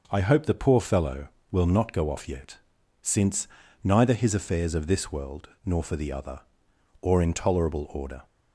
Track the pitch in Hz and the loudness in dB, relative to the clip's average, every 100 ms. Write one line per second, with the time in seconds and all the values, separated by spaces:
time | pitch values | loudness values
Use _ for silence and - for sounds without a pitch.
0 | _ 101 95 151 - - - 123 - 98 | _ -2 2 2 2 0 4 4 4 0
1 | 76 67 71 _ _ 92 87 98 113 - | 0 -6 -14 _ _ 0 4 2 0 -2
2 | 78 69 - 65 - - _ _ _ _ | -4 -4 -10 -12 -14 -20 _ _ _ _
3 | - 113 98 - - - - _ 95 101 | -4 0 2 0 -8 -16 -20 _ 2 4
4 | 123 117 120 98 - 85 85 80 78 95 | 4 4 2 0 -2 -2 0 -2 0 -2
5 | - 76 67 73 - _ 98 85 - 76 | -2 -10 -10 -14 -18 _ -2 -2 -2 -6
6 | 73 67 69 67 _ _ _ _ _ _ | -6 -6 -10 -16 _ _ _ _ _ _
7 | 90 90 85 82 98 90 82 73 73 73 | 2 2 2 0 0 2 0 -2 -8 -10
8 | 67 65 - _ _ | -10 -12 -18 _ _